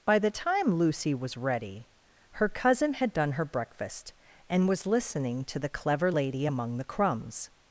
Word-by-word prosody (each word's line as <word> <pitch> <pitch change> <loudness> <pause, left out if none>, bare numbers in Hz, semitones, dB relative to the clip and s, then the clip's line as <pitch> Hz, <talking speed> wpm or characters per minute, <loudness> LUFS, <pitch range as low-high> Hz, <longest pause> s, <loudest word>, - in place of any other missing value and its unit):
By 210 0 +6
the 215 0 +2
time 350 - +1
Lucy 160 -2 +2
was 130 -1 -5
ready 115 -4 -4 0.5
her 215 0 +2
cousin 255 +7 +3
had 255 -5 0
done 150 -2 +1
her 165 +4 -1
breakfast, 125 -5 -6 0.4
and 185 +1 +4
was 190 0 +1
listening 145 - 0
to 145 - -5
the 145 0 -3
clever 150 +5 +1
lady 140 -3 0
among 120 -5 -2
the 130 - -5
crumbs. 165 - -1
150 Hz, 170 wpm, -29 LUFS, 130-205 Hz, 0.5 s, By